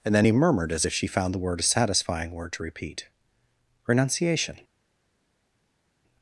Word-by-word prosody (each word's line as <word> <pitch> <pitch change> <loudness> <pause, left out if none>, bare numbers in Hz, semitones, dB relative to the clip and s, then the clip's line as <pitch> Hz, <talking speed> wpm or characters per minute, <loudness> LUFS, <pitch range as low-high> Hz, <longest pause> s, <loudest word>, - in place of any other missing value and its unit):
And 105 -1 0
then 105 +1 +6
he 110 - +7
murmured 115 - +2
as 80 -1 +1
if - - -2
she - - -1
found 95 -1 -2
the 95 - -4
word 90 -2 -4
a - - -5
satisfying 90 -4 +2
word 85 -1 -12
to - - -7
repeat, 80 0 -10 0.8
"Renunciation." 135 +7 +1
95 Hz, 155 wpm, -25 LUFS, 85-120 Hz, 0.8 s, he